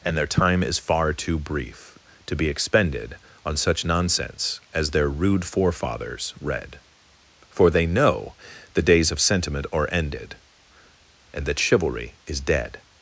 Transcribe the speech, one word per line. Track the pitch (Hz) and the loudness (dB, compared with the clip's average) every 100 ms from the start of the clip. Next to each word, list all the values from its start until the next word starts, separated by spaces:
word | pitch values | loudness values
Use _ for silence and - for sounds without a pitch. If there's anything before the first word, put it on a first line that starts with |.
And | 87 80 | -2 0
their | 73 | 0
time | - 92 90 | 2 4 4
is | 67 - | 0 -2
far | - 80 78 | 0 2 2
too | 76 - 82 | -2 -2 -2
brief | 73 73 62 - - - _ - | -2 -6 -6 -14 -20 -20 _ -20
to | - | -8
be | 73 78 | -2 -2
expended | 71 - 110 90 62 58 - - - | -2 2 2 2 -2 -8 -14 -20 -10
On | 73 76 | -6 -2
such | - 82 | 0 0
nonsense | 87 85 87 - - - - - _ | 0 0 0 -2 -4 -6 -8 -8 _
as | 80 76 | -4 0
their | 76 71 | 0 0
"rude | 71 95 98 | 2 2 2
forefathers" | 87 - 92 85 64 57 58 - - - | 0 0 0 0 -6 -6 -8 -8 -10 -8
read; | 73 64 - - _ _ _ _ _ _ - | -6 -6 -8 -18 _ _ _ _ _ _ -14
For | - 87 | 6 6
they | 82 82 | 6 2
know | 95 139 58 50 - - - - | 4 4 2 -6 -16 -20 -20 -4
the | - 85 | 0 4
days | 85 80 | 4 4
of | 80 | 0
sentiment | - 98 80 71 69 | 0 0 -2 -6 -4
are | 80 76 | -2 0
ended, | 87 76 65 55 - _ _ _ - - _ _ _ _ | -2 -4 -8 -12 -18 _ _ _ -20 -20 _ _ _ _
And | - 71 | -8 -4
that | 71 | -2
Chivalry | - 117 78 58 58 - - | 2 2 2 -4 -10 -14 -10
is | 69 | -6
dead! | 67 71 57 - _ _ | 0 0 -2 -14 _ _